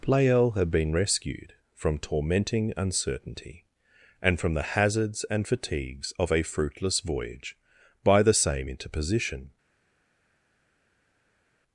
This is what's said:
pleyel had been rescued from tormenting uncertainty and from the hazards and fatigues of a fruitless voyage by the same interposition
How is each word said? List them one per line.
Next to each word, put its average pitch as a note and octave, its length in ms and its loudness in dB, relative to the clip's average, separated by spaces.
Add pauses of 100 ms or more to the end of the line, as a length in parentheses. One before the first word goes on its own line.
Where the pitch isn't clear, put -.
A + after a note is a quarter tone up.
pleyel B2+ 540 4
had F2+ 160 2
been D#2+ 200 2
rescued - 600 -2 (220)
from D#2 240 -2
tormenting G2 760 0
uncertainty - 880 -6 (560)
and F2+ 180 2
from E2 160 0
the D2 200 -4
hazards G#2+ 540 0
and G#2+ 180 -2
fatigues C#2 760 -6
of E2+ 120 0
a D#2+ 120 2
fruitless D#2 560 -4
voyage B1+ 580 -8 (460)
by G2+ 180 8
the G#2+ 120 6
same C2+ 360 0
interposition D2+ 840 -4 (2250)